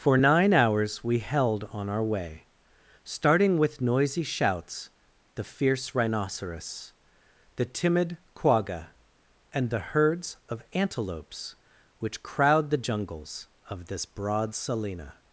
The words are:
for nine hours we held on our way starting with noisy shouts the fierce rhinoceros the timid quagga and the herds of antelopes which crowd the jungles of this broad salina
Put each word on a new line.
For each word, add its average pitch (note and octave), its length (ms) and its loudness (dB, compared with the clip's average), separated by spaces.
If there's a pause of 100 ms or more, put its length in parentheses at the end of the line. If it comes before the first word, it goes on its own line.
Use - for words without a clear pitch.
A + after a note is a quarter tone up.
for C3+ 140 6
nine D#3+ 380 6
hours G#2+ 500 4
we A#2 160 0
held A2 540 0
on G2+ 160 -6
our A2 160 -2
way F2 420 -4 (560)
starting F3 560 2
with D3+ 220 0
noisy C3 420 0
shouts - 680 -2 (440)
the A2 80 -6
fierce C3 500 -2
rhinoceros G#2 1000 -4 (640)
the B2+ 80 0
timid F3 520 0 (160)
quagga G2 580 0 (600)
and B2+ 200 -2
the G#2+ 200 -4
herds D#3 460 0 (100)
of A2+ 160 -8 (100)
antelopes G#2 840 -6 (420)
which - 240 -6
crowd D3 480 2
the D3 60 2
jungles G#2 720 -6 (200)
of F2 180 -10
this F#2+ 180 -6
broad G#2+ 500 -4
salina G2 600 -6 (180)